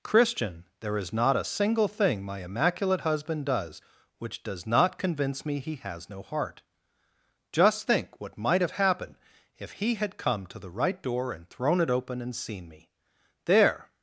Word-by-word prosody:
Christian, 120 - +3
there 105 -1 -3
is 95 -4 -5
not 120 +4 +3
a - - +1
single 215 +1 +2
thing 195 - +1
my 100 -1 -7
immaculate 175 - +1
husband 155 -1 -2
does 100 - -2 0.4
which - - -8
does 90 -2 -7
not 120 +11 +4
convince 145 -7 -2
me 145 -1 -2
he 155 +3 -6
has 85 -9 -9
no 100 -2 -10
heart. - - -5 0.9
Just - - +4
think - - +1
what - - -11
might 170 - +2
have 175 - +1
happened 190 -2 +1 0.4
if - - -11
he 230 +3 0
had 210 -1 -3
come 105 -7 -1
to - - -13
the 95 - -12
right 180 - -1
door 125 -1 -2
and 85 +2 -15
thrown 150 +8 +1
it 165 - +2
open 125 0 -1
and 120 0 -6
seen 105 -8 -6
me! 80 +2 -22 0.5
There! - - +5
130 Hz, 180 wpm, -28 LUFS, -, 0.9 s, There